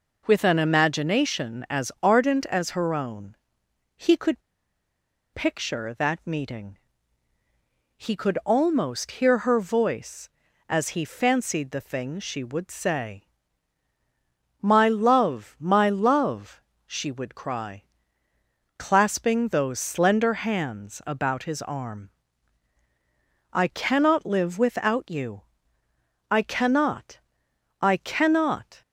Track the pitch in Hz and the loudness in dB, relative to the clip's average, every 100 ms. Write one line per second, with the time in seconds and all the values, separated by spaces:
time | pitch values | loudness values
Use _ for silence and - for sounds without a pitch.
0 | _ _ - 208 196 165 156 156 156 151 | _ _ 2 4 4 4 4 4 4 2
1 | 151 220 285 - 120 120 123 139 123 - | 0 0 0 -2 -6 -8 -6 -4 -4 0
2 | 190 226 262 277 269 180 170 180 170 156 | 4 4 4 -2 0 -4 -2 -2 -2 -2
3 | 127 107 101 - _ _ _ _ _ _ | -4 -10 -14 -20 _ _ _ _ _ _
4 | - 339 - 277 _ _ _ _ _ _ | 2 2 2 -4 _ _ _ _ _ _
5 | _ _ _ - 311 - - 120 113 117 | _ _ _ -4 -4 -4 -8 -6 -8 -2
6 | 147 165 - 156 135 117 101 95 _ _ | -2 -2 -6 -6 -6 -10 -12 -18 _ _
7 | _ _ _ _ _ _ _ _ _ _ | _ _ _ _ _ _ _ _ _ _
8 | - 202 202 185 - 240 330 294 143 120 | -8 -2 -2 -2 0 2 2 0 -2 -6
9 | - - 254 247 240 240 180 226 214 - | -10 0 2 2 2 0 0 0 0 -2
10 | - - - _ _ _ - 160 147 180 | -10 -18 -20 _ _ _ -2 -2 -2 -6
11 | 151 - 247 254 - 165 135 139 - 135 | -8 0 2 2 -2 -6 -4 -8 -6 -6
12 | 127 170 - 143 120 147 185 - 190 151 | -6 -8 -8 -8 -6 -8 -8 -6 -4 -4
13 | 113 98 _ _ _ _ _ _ _ _ | -6 -12 _ _ _ _ _ _ _ _
14 | _ _ _ _ _ _ 202 214 220 214 | _ _ _ _ _ _ 4 6 6 4
15 | 226 254 202 120 - _ 165 202 208 196 | 4 4 2 -2 -12 _ 2 4 4 2
16 | 226 294 226 107 104 - _ _ _ - | 2 2 0 -4 -12 -20 _ _ _ -8
17 | 151 127 123 - 147 120 107 98 _ _ | -8 -6 -10 -8 -6 -6 -6 -12 _ _
18 | _ _ _ _ _ _ _ - - 196 | _ _ _ _ _ _ _ -20 2 4
19 | 208 - 226 226 233 156 135 123 - - | 4 0 -2 0 0 0 -2 -4 -6 2
20 | 180 214 226 208 214 202 143 104 101 - | 4 4 2 -2 -2 -2 -4 -8 -14 -12
21 | - 139 139 131 - 151 - 143 123 107 | -10 -4 -2 -2 -6 -8 -8 -8 -8 -12
22 | 98 _ _ _ _ _ _ _ _ _ | -16 _ _ _ _ _ _ _ _ _
23 | _ _ _ _ _ 175 180 - - 269 | _ _ _ _ _ -2 -2 -2 -2 2
24 | 302 311 - 196 175 180 240 - 214 220 | 4 2 0 0 0 0 0 0 -2 -2
25 | - 160 123 101 _ _ _ _ _ _ | -4 -6 -6 -10 _ _ _ _ _ _
26 | _ _ _ 214 214 - 247 269 294 117 | _ _ _ -2 0 -2 2 2 2 -2
27 | - - _ _ _ _ _ _ 196 190 | -14 -20 _ _ _ _ _ _ 2 2
28 | - - 320 320 311 165 - - _ | -2 0 2 4 2 -2 -10 -20 _